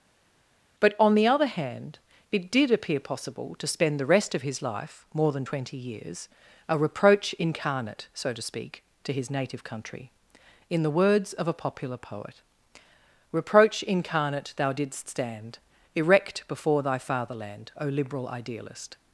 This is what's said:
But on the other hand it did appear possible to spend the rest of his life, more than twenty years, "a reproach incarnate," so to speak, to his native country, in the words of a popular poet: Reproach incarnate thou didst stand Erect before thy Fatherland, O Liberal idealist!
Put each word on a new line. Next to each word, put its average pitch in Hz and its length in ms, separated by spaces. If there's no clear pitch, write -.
But 208 200
on 214 160
the 214 120
other 285 200
hand 135 520
it 185 220
did 254 200
appear 165 280
possible 131 580
to - 80
spend 151 340
the 135 60
rest 185 300
of 139 60
his 131 200
life, 123 520
more 156 180
than 135 140
twenty 135 340
years, 123 500
"a 160 100
reproach 202 580
incarnate," 135 800
so 127 200
to 117 80
speak, - 420
to 139 80
his 127 180
native 131 320
country, - 480
in 165 140
the 156 80
words 196 440
of 160 120
a 165 140
popular 131 380
poet: - 420
Reproach 208 520
incarnate 151 760
thou 135 160
didst 139 340
stand 117 520
Erect 170 540
before 147 340
thy 131 160
Fatherland, 110 800
O 151 80
Liberal 139 400
idealist! 117 680